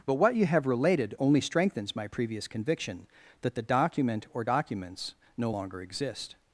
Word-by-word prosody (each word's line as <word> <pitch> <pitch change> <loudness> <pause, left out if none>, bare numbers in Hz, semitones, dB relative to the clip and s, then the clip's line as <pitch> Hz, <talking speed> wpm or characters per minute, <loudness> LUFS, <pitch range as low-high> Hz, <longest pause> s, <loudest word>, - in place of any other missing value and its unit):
But 135 - +2
what 220 - +6
you 215 -3 +5
have 160 -4 +3
related 135 +8 +3
only 140 +1 +6
strengthens 140 - 0
my 110 -1 -5
previous 110 -1 -4
conviction, 110 - -4 0.3
that 125 -1 -2
the 120 - -4
document 125 -3 +1
or 120 -2 -4
documents 100 - -2 0.2
no 115 -1 -1
longer 95 -4 -5
exist. 90 +1 -6
120 Hz, 165 wpm, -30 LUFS, 105-150 Hz, 0.3 s, what